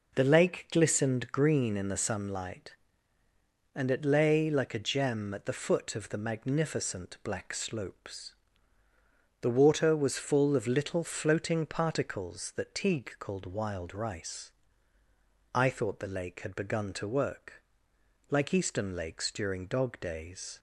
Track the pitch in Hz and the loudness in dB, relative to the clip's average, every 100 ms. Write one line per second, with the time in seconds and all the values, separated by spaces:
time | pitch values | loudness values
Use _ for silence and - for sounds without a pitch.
0 | _ - 135 160 180 - - 170 156 - | _ 2 6 6 6 0 0 4 4 4
1 | 135 127 120 - 147 151 117 101 98 92 | 2 2 -2 2 4 4 2 0 -2 -2
2 | - 107 101 95 90 92 - - _ _ | -2 -2 -4 -6 -6 -10 -18 -20 _ _
3 | _ _ _ _ _ _ _ - 131 131 | _ _ _ _ _ _ _ -4 0 0
4 | 143 147 156 156 156 147 120 117 98 135 | 4 4 6 4 2 0 0 -4 -2 0
5 | 135 110 104 101 - - - 175 - 117 | 0 -2 -4 -6 -6 -6 0 0 0 -10
6 | - 107 113 110 131 147 151 113 - 98 | -8 -6 -4 -4 -2 0 0 -2 -6 -8
7 | 87 - 117 92 - - - 110 92 _ | -12 -10 -8 -8 -8 -10 -6 -6 -8 _
8 | - - - _ _ _ _ _ _ _ | -18 -16 -18 _ _ _ _ _ _ _
9 | _ _ _ _ 127 120 147 147 160 156 | _ _ _ _ 0 8 8 8 4 4
10 | 135 - - 143 143 139 110 131 - 170 | 2 0 2 4 4 4 2 0 0 -4
11 | 160 - 156 160 - 165 156 - 165 - | -4 -2 2 2 2 -2 0 0 0 0
12 | 135 - 87 92 - - 98 - 202 160 | -4 -4 -8 -10 -8 -6 -6 -2 0 -2
13 | - - - 98 95 98 107 98 87 95 | -4 -12 -8 -8 -6 -4 -4 -4 -8 -6
14 | 113 90 - - - _ _ _ _ _ | -6 -6 -10 -12 -16 _ _ _ _ _
15 | _ _ _ _ _ 123 131 - 107 - | _ _ _ _ _ 0 0 0 -4 -4
16 | 101 95 90 - 101 98 101 113 104 90 | -8 -6 -8 -10 -10 -8 -4 -4 -4 -6
17 | 104 135 113 - - - _ _ _ _ | -4 -2 -2 -6 -18 -20 _ _ _ _
18 | _ _ _ 143 143 190 165 - 98 87 | _ _ _ -2 2 0 0 -2 -4 -4
19 | 82 - - - 101 92 92 131 131 - | -6 -6 -8 -4 -4 -4 -2 -2 -2 -4
20 | 87 80 85 92 - - | -8 -8 -10 -14 -14 -14